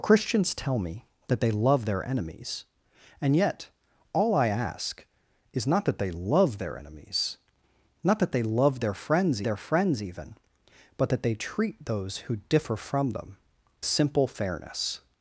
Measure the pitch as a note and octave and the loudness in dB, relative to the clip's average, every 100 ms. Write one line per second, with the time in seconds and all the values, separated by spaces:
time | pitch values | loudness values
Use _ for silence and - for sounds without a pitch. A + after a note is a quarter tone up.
0 | - G#3+ - A3 F3+ - C#3 B2+ F2 G2 | 6 4 6 0 0 -2 -2 -2 -2 -6
1 | _ _ - B2 A#2 G#2 A#2+ C#3 A2 F#2+ | _ _ -2 2 2 2 2 2 2 -2
2 | - C3+ E2 - A#2+ - - _ _ _ | -2 -4 -4 -8 -12 -12 -14 _ _ _
3 | - - C#3 D3+ F#3+ - - _ _ _ | -20 -2 2 4 2 -2 -14 _ _ _
4 | _ - A3+ F3+ A#2 G#2 A2 - - - | _ -2 2 2 2 2 -2 -4 -10 -10
5 | - _ _ _ _ B2+ A#2+ F#3 F3+ G#2+ | -18 _ _ _ _ -4 0 2 0 -2
6 | G2 E2+ F#2 D#3 F3+ G2+ F2+ B1 C#2+ D2+ | -4 -4 0 4 4 0 -8 -8 -12 -16
7 | - - - - _ _ _ _ _ _ | -8 -6 -4 -8 _ _ _ _ _ _
8 | E3 G#3+ F3+ B2+ A2+ A2 C#3 B2+ A2+ G2 | 0 2 2 0 0 4 4 4 -2 -2
9 | - D#3+ F#3+ A2+ G#2+ G2+ - D#3+ G3 A#2 | 0 2 2 0 -2 -4 0 2 2 0
10 | G2 E2+ D#2 - _ _ _ - - - | -4 -8 -12 -16 _ _ _ -20 -20 -4
11 | C3 B2 B2 A2 - - A3 - D3 G#2+ | 0 2 0 -2 -4 -2 -2 -4 -4 -4
12 | F#2+ - - A2 - D#3 - G#2+ - C#3 | -4 -8 -6 -6 2 0 2 -6 -2 0
13 | C#3 - - G2 _ _ _ _ - - | 0 -2 -10 -20 _ _ _ _ -2 2
14 | D3 D3 C3 - G2 E2+ - - - - | 2 4 2 0 -4 -4 -8 -8 -8 -8
15 | _ _ | _ _